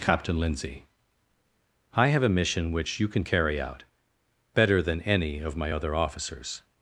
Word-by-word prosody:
"Captain 85 -3 +1
Lindsay, 80 -4 -5 1.1
I 120 +3 +5
have 145 -1 +3
a 125 - +5
mission 90 -2 +1
which 80 -1 -3
you 105 - +2
can 105 -2 -1
carry 80 -5 +1
out 65 -2 -8 0.7
better 100 -5 +5
than 85 -1 -2
any 85 -7 0
of 80 0 -7
my 80 0 -3
other 80 0 -3
officers. 80 -1 -4
85 Hz, 160 wpm, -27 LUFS, 80-100 Hz, 1.1 s, I